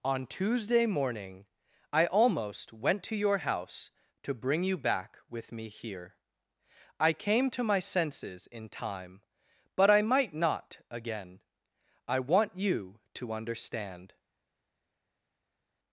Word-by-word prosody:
On 130 0 -1
Tuesday 230 - +2
morning 110 - -3 0.5
I 160 +3 +5
almost 175 - +2
went 150 - 0
to 220 - -2
your 205 -1 +2
house 90 - -2 0.3
to 140 - -3
bring 135 +8 0
you 190 0 0
back 95 - -2
with 115 0 -10
me 110 -1 -8
here. 100 -5 -10 0.8
I 160 +1 +5
came 215 - +2
to 245 0 -2
my 205 -3 +3
senses 160 - +1
in 110 -2 -13
time; 95 0 -8 0.5
but 195 +2 +7
I 210 0 +9
might 245 - +3
not 160 +1 -2
again. 110 -6 -8 0.7
I 130 - +1
want 185 +10 +3
you 115 - -2 0.2
to 115 -3 -4
understand. 110 -5 -4
135 Hz, 125 wpm, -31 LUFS, -, 0.8 s, I